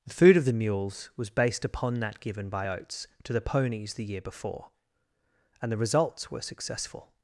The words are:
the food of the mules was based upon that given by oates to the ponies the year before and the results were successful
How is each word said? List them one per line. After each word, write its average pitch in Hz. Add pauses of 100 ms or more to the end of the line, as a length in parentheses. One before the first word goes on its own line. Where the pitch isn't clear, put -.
the -
food 180
of 156
the 127
mules 101
was 113
based 123
upon 120
that 107
given 101
by 98
oates - (180)
to -
the 117
ponies 117
the 113
year 98
before - (920)
and 120
the 113
results 123
were 117
successful - (120)